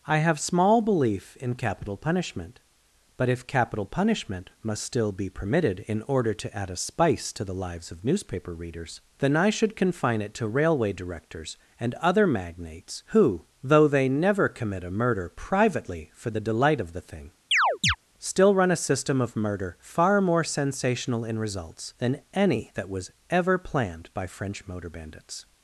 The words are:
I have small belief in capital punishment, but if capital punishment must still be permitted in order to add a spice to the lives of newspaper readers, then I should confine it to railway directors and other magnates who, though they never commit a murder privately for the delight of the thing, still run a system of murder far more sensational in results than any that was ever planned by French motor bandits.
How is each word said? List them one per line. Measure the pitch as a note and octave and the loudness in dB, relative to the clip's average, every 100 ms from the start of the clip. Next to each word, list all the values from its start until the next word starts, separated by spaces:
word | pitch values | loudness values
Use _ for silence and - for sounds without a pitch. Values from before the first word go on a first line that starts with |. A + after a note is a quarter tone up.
| - | 0
I | D#3 | 2
have | D#3+ D#3 | 2 0
small | - F3 F#3+ A#3 | 0 4 6 6
belief | G#3+ F#3 A#2+ F#2+ - - | 4 4 4 0 -6 -8
in | B2 | -6
capital | B2 A#2 F#2 G#2 | -2 -4 -4 -6
punishment, | G2+ D3+ F3+ - - E2 - _ _ _ _ _ - | -4 0 0 -2 -8 -12 -16 _ _ _ _ _ -2
but | B2+ | 0
if | B2 | 0
capital | - C3+ A#2 G#2+ | 0 0 0 -2
punishment | F#2+ - G#3 A3 - F#2 F#2 _ | -4 -2 0 0 -4 -10 -10 _
must | A2 G#2 | -8 -6
still | - B2 G#2+ | -4 -2 -2
be | F#2+ F#2+ | -2 -8
permitted | - G2 D#3 D3 F#2 G#2+ | -6 0 2 2 -2 -4
in | G#2+ | -6
order | - C3+ A2+ | 0 0 0
to | G2+ - G#2 | -2 -8 -8
add | F#2 | -8
a | F2+ | -6
spice | - - E3 G#2 - | -8 0 2 2 -4
to | - | -8
the | G2 | -8
lives | F#2 F2+ E2+ E2+ | -6 -6 -8 -12
of | E2 | -6
newspaper | A2 G3+ - F#2 - | -2 -2 -2 -8 -8
readers, | E2 E2+ E2 E2+ - _ _ | -10 -10 -12 -14 -16 _ _
then | C#3 D3+ | 2 4
I | G3+ | 2
should | G#3+ A3 | 2 0
confine | - F#3+ - B2+ A2 | 2 -2 0 -2 0
it | G#2 | -4
to | - A2+ | -6 -2
railway | B2 D#3+ D#3 G#2+ | 0 2 2 0
directors | F#2+ F2+ E2 _ E2 D#2+ - _ _ | -2 -8 -10 _ -14 -14 -16 _ _
and | A#2+ | -6
other | B2+ E3+ F#3 | 0 2 4
magnates | G3 A2+ F2 E2+ E2 E2 - - - | 4 2 -4 -12 -14 -14 -14 -16 2
who, | A3 D#3+ E2+ - _ | 4 6 2 -8 _
though | C3 D3+ D3+ | 4 6 8
they | C#3 C3 | 4 2
never | C#3 F#3 G3+ C3+ | 2 2 2 0
commit | - A2 F#2+ | 0 -6 -6
a | F2+ | -6
murder | G2 B2 G#2 F2 | -2 0 0 -4
privately | - - F#3+ A3 C3+ - E2+ D#2 | -10 -2 2 4 2 -6 -10 -12
for | - A#2+ | -10 -6
the | G#2+ | -4
delight | G#2 A2+ C#3+ D3 | -2 2 2 2
of | F2 | -4
the | E2+ | -8
thing, | - D#2+ D2 _ _ - C6 B4+ - - _ _ | -12 -18 -18 _ _ 2 2 0 -2 -4 _ _
still | - - F#3+ | -4 6 6
run | F#3+ F#3 | 6 4
a | E3+ | 2
system | - C3+ - C3+ | 0 -2 0 0
of | A#2+ A2+ | 0 0
murder | G#2+ G2+ F#2 - | -2 -2 -6 -10
far | - - F3+ G3+ | -6 2 4 4
more | F#3+ E3+ | 4 2
sensational | D3+ - C#3 C3+ C3 B2 - A#2 | 0 -2 -2 -2 -2 -2 -2 -4
in | A2+ A2 | -2 -4
results | A2 G2 E2 - - _ | -4 -6 -10 -14 -16 _
than | B2 C#3 _ | -2 -2 _
any | F#3+ G3 A#2+ - | 2 2 2 -2
that | - F#2+ | -10 -6
was | F#2+ F#2 _ _ | -6 -8 _ _
ever | F3 F3+ F3+ | 0 2 0
planned | - D3 G2+ D#2+ - | 0 -2 -2 -6 -10
by | - F#2 | -8 -8
French | - G2 G2+ - | -6 -8 -8 -10
motor | F2+ E2+ | -10 -10
bandits. | E2 D#2 F2 - - - _ | -12 -14 -16 -16 -18 -18 _